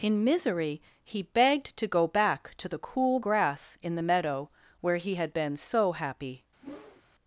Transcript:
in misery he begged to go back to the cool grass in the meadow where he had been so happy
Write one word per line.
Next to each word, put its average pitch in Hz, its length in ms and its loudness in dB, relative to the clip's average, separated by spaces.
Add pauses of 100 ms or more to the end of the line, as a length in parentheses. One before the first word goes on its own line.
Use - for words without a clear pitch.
in 214 220 2
misery 180 580 0 (220)
he - 180 -6
begged 269 560 2
to - 80 -2
go 170 220 2
back 190 500 0
to - 100 -10
the 156 120 -6
cool 262 400 0
grass 202 640 0
in 170 100 -4
the 170 80 -2
meadow 156 480 0 (320)
where 175 160 0
he 175 200 -4
had 165 180 -4
been 151 240 -2
so 208 340 2
happy 139 540 -8 (800)